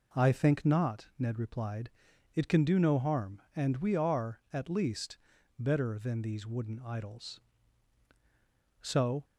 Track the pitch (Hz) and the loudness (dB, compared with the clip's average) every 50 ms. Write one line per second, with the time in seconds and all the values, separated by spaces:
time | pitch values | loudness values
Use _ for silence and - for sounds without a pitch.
0 | _ _ - 131 123 135 127 - - 147 143 - - 151 151 165 175 127 107 - | _ _ 0 4 4 4 4 6 4 4 4 6 4 4 4 4 2 0 -4 -8
1 | - - _ - 123 117 113 110 113 - - 123 110 104 104 110 117 - _ _ | -14 -20 _ -4 -2 -2 -2 -4 -6 -6 -4 -6 -6 -4 -6 -8 -10 -10 _ _
2 | _ _ _ _ _ _ _ 165 147 - - 160 147 143 185 190 175 156 147 135 | _ _ _ _ _ _ _ -4 0 4 4 4 6 6 4 4 6 4 4 2
3 | 123 151 156 131 101 95 101 98 _ _ _ 160 139 135 131 131 170 208 202 160 | 2 2 0 0 -2 -4 -10 -14 _ _ _ -2 -2 -2 -2 -2 -2 -2 0 0
4 | 151 170 160 127 113 113 110 _ _ _ - 139 131 - 175 208 196 123 107 - | 0 0 0 -2 -2 -6 -8 _ _ _ -8 -8 -6 -4 -2 -2 0 -2 -2 -4
5 | - - - _ _ _ _ _ _ _ _ - 117 135 151 151 131 117 107 104 | -10 -12 -14 _ _ _ _ _ _ _ _ -6 -2 0 0 0 0 -2 -4 -4
6 | 107 127 117 113 110 110 107 107 101 113 117 123 117 110 110 117 127 117 117 113 | -4 -4 -4 -4 -4 -4 -6 -6 -8 -6 -6 -6 -6 -6 -8 -10 -8 -8 -8 -8
7 | 107 101 104 110 - - - - _ _ _ _ _ _ _ _ _ _ _ _ | -8 -10 -14 -14 -14 -16 -16 -16 _ _ _ _ _ _ _ _ _ _ _ _
8 | _ _ _ _ _ _ _ _ _ _ _ _ _ _ _ _ - - - 147 | _ _ _ _ _ _ _ _ _ _ _ _ _ _ _ _ -12 -2 -2 0
9 | 127 120 127 147 - _ _ | 0 0 -4 -6 -10 _ _